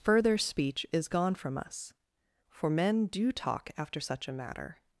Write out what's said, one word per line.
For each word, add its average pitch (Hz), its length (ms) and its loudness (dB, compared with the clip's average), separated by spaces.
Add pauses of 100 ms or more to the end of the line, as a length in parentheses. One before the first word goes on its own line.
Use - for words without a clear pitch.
Further 220 360 6
speech - 520 -2
is 160 160 0
gone 180 280 2
from 135 240 -6
us, - 340 -12 (560)
for - 220 -2
men 202 340 4
do 214 260 0
talk - 460 -4
after 151 220 -6
such - 280 -6
a 131 60 -8
matter. 131 480 -10 (200)